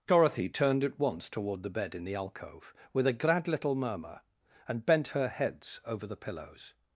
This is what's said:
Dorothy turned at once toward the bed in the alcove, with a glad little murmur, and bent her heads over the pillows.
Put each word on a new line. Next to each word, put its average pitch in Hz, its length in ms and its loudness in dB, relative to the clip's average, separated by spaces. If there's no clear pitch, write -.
Dorothy 160 420 6
turned 135 340 2
at 143 160 -2
once 135 300 0
toward 101 340 -4
the 98 60 -4
bed 92 260 -4
in 87 80 -6
the 98 120 -4
alcove, - 580 -8
with 131 140 2
a 131 60 2
glad 165 340 2
little 151 280 0
murmur, 101 460 -4
and 117 180 -4
bent 160 240 4
her 135 180 0
heads - 580 -4
over 107 200 -4
the 101 120 -8
pillows. 78 560 -10